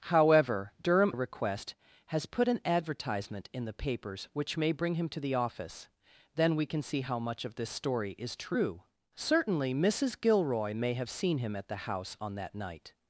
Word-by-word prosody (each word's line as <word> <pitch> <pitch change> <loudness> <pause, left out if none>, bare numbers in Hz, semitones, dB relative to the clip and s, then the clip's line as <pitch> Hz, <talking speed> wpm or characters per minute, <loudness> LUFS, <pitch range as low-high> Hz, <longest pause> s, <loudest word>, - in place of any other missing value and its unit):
However, 155 - +6
Durham, 190 +4 +6
request, 115 -5 -4 0.3
has 155 -1 -1
put 245 +5 +1
an 240 -2 +3
advertisement 115 - -2
in 125 -2 -5
the 110 - -6
papers 105 -5 -5
which 145 +4 -3
may 160 0 +2
bring 170 +2 0
him 165 0 -1
to 160 - -7
the 140 -2 -2
office, 120 -2 -3 0.5
then 165 0 +5
we 155 -1 +1
can 155 -1 -2
see 145 -1 -2
how 125 -2 -2
much 115 0 -4
of 120 -3 -8
this 115 -1 -4
story 120 -8 -2
is 120 +1 -7
true. - - -2 0.3
Certainly, 185 - +2
Missus 210 - +2
Gilroy 140 - +3
may 120 +3 -1
have 125 -1 -4
seen 175 -6 0
him 110 -5 -3
at 100 0 -9
the 105 -1 -6
house 95 +2 -5
on 105 -1 -6
that 100 0 -8
night." 95 -6 -10
130 Hz, 190 wpm, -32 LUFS, 110-165 Hz, 0.5 s, However